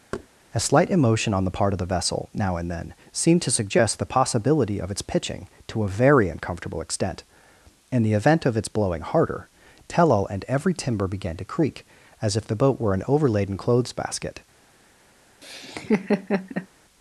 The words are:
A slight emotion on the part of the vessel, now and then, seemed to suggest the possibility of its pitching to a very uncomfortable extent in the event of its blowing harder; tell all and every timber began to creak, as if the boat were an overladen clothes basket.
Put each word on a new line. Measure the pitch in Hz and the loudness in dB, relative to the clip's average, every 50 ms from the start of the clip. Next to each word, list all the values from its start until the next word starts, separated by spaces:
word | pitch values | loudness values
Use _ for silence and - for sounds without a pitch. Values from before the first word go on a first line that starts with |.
| _ _ - - - _ _ _ _ _ - | _ _ -10 -10 -10 _ _ _ _ _ -4
A | 120 | -4
slight | - - 139 151 180 - | 0 4 4 4 4 4
emotion | 190 180 135 117 113 110 - 113 | 4 4 4 4 4 2 2 0
on | 101 95 95 | 0 0 0
the | 92 | -2
part | - - 104 101 | 0 0 0 0
of | 98 90 | 0 -2
the | 92 | -2
vessel, | 87 95 85 - - - 82 - - | -2 -2 -2 -2 -2 -4 -4 -8 -8
now | - - 104 92 90 | -4 -4 -2 -2 -2
and | 85 87 87 | -4 -4 -6
then, | 85 82 - - - _ - - | -6 -8 -8 -12 -16 _ -20 -12
seemed | - - - 165 170 175 - | -8 0 4 4 4 4 2
to | 143 | 0
suggest | - - 110 98 - - 117 104 - - | -2 -2 -2 0 2 2 2 2 0 -4
the | 107 | -6
possibility | - - 131 131 - - 120 104 160 156 156 117 98 104 92 | -2 0 0 0 2 0 0 2 2 2 2 2 0 -2 -6
of | 85 95 | -6 -6
its | 101 - - | -8 -8 -6
pitching | - - 175 - - - - - - _ _ - | -4 -4 -4 -4 -4 -10 -10 -12 -18 _ _ -18
to | - - 113 107 | -8 -4 -4 -4
a | |
very | 98 95 104 123 139 151 131 104 87 | -2 0 4 6 6 6 6 4 2
uncomfortable | 76 - - - 90 82 - - - 80 | -2 -6 -8 -8 -8 -8 -8 -8 -8 -8
extent | 80 - - - 113 92 - - - _ _ _ _ _ _ _ _ - _ _ _ _ | -6 -8 -4 -4 -4 -4 -4 -10 -16 _ _ _ _ _ _ _ _ -20 _ _ _ _
in | - 123 110 | 0 0 2
the | 110 107 | 2 2
event | 104 104 147 160 165 - | 4 4 4 4 4 2
of | 143 107 | 0 0
its | 110 98 - | 0 -4 -2
blowing | _ 110 104 92 85 78 | _ -2 0 0 -2 -4
harder; | 76 - - 156 139 - - - - _ _ _ - - - - - | -6 -2 2 2 2 0 -2 -10 -10 _ _ _ -20 -20 -20 -20 -20
tell | - - - 175 160 | -4 2 2 4 6
all | 117 101 98 | 4 2 2
and | - 104 95 - | -2 -4 -8 -4
every | - 127 139 - 190 175 | -4 -4 -2 0 -2 -2
timber | - - 131 117 98 98 | -2 -4 -4 -2 -2 -2
began | 90 101 92 - 90 80 | -4 -4 -6 -6 -8 -8
to | 87 95 | -8 -10
creak, | - - - 160 113 - - - _ - - - - - _ | -8 -2 0 0 0 -2 -8 -20 _ -20 -20 -20 -20 -12 _
as | - 107 98 | -2 0 0
if | 110 - | 0 -2
the | - 113 | -2 0
boat | 104 135 135 120 - | 2 2 2 2 2
were | 120 104 95 | 0 0 0
an | 95 92 | 0 0
overladen | - 139 151 160 127 107 101 101 98 98 | 0 2 2 4 4 2 2 0 0 -4
clothes | 92 - - 120 123 120 - - | -4 0 2 2 2 2 0 -6
basket. | - - - - - - - - - - _ _ _ _ _ _ _ _ _ _ _ _ _ _ _ _ _ _ _ - - - - - - - - - - 220 190 - - 208 196 - - 190 185 190 - - 180 - _ _ _ _ _ _ _ | -8 -6 -6 -6 -8 -8 -10 -10 -12 -20 _ _ _ _ _ _ _ _ _ _ _ _ _ _ _ _ _ _ _ -20 -20 -18 -18 -18 -16 -16 -16 0 0 0 0 2 -2 -2 -2 0 -2 -4 -4 -2 -6 -10 -10 -10 _ _ _ _ _ _ _